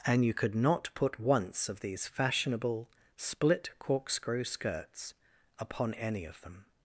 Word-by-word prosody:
"And 120 0 +5
you 115 - +3
could 105 - 0
not 140 +10 +3
put 135 -4 0
once 115 -5 +2
of 105 -1 -8
these 100 +1 -4
fashionable 120 -3 0 0.3
split 160 +4 +2
corkscrew 125 -3 0
skirts - - -5 0.4
upon 115 -3 -3
any 110 -5 -4
of 80 - -14
them. 95 +3 -17
120 Hz, 140 wpm, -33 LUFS, 110-130 Hz, 0.4 s, And